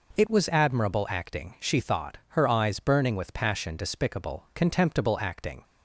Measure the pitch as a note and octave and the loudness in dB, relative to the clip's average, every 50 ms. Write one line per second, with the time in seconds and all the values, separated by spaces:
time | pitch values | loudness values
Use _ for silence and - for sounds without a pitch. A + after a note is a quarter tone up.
0 | _ _ - - G#3+ - A3 G#3 E3+ - E3+ D#3 D3+ C#3+ B2 A#2+ A2 G2+ E2+ G#2+ | _ _ 0 0 2 4 4 0 2 2 2 2 4 4 2 2 0 2 0 -2
1 | G2+ - F#2+ F2+ E2+ - - E2+ - D#2+ - _ - - - C3 - - A2+ E2 | -2 -2 -4 -6 -6 -6 -10 -10 -10 -10 -16 _ -4 0 0 0 0 0 -2 -2
2 | D2 C#2+ - - _ _ - E3 D3 B2 A#2+ A2+ G#2+ G#2+ G2 - _ C#3+ C#3 C#3+ | -2 -8 -14 -18 _ _ 0 2 4 4 4 4 2 0 0 -2 _ 2 2 4
3 | C3+ B2+ A2 F#2+ F2+ - _ - G#2+ G#2+ G2+ - - F2 D#2+ D#2+ G2 - - _ | 4 2 0 -2 -4 -6 _ -2 -2 -2 -2 -2 -6 -8 -6 -6 -6 -8 -4 _
4 | - - - - - - C2+ - - _ _ - E3+ F3 - - F3+ D#3+ - - | -4 -4 -4 -6 -8 -6 -8 -8 -12 _ _ 0 0 2 4 2 0 2 2 0
5 | G#2+ A2+ G#2+ - G#2+ F#2 E2+ - - F2 C2 B1 - _ _ _ | 0 0 0 0 -2 -6 -6 -6 -10 -10 -10 -10 -20 _ _ _